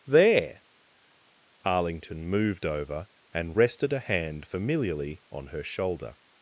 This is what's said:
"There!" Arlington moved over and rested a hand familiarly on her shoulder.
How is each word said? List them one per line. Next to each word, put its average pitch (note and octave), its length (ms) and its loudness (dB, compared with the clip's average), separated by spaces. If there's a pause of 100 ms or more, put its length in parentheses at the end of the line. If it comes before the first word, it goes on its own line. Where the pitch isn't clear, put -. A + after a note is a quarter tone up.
"There!" D3 580 4 (1000)
Arlington E2+ 640 -2
moved G2 400 0
over D2+ 420 -4 (240)
and E2 260 -2
rested A#2+ 360 4
a C#3 80 -2
hand D#2+ 460 -4
familiarly F#2 880 -4
on C#2 160 -10
her D2+ 160 -8
shoulder. D#2 540 -6 (240)